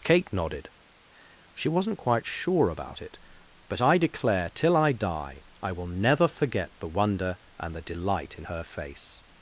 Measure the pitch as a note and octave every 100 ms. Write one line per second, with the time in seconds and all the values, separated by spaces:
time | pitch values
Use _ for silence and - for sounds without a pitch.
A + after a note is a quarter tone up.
0 | - F3 - F#2+ D#2+ D2 - - - -
1 | - - - - - - D3+ E3+ G3 G#3
2 | - A#2 - - - F3+ G#2 E2 - -
3 | - - - - - - - - B2+ F3
4 | E3 - A#2+ F#2+ E2+ - D#3+ E3+ D3+ A#2
5 | G2 D#2 C#2+ C#2+ - - F#2+ F2+ F2 F2+
6 | A2+ D3 E3+ - C#3+ G#2 E2 - E2+ E2+
7 | G#2 F#2+ F#2 F2+ - - E2 D#2+ - E2+
8 | F#2 F#2 C#2 - D#2 E2+ E2 - C#2+ C#2
9 | - - - -